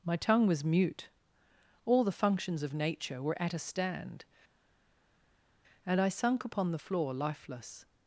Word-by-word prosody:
My 170 -1 0
tongue 220 +5 +5
was 165 -6 +1
mute; 170 +2 +1 0.8
all 250 +2 +6
the 200 - +1
functions 185 -5 0
of 145 -1 -4
nature 150 -4 -3
were 155 +5 -2
at 175 0 -2
a 165 - -3
stand, 185 +3 -5 1.6
and 185 +1 +2
I 190 - +4
sunk 245 +6 0
upon 195 -7 -2
the 160 - -4
floor 160 -4 -2
lifeless. 135 -3 -7
175 Hz, 150 wpm, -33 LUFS, 150-195 Hz, 1.6 s, all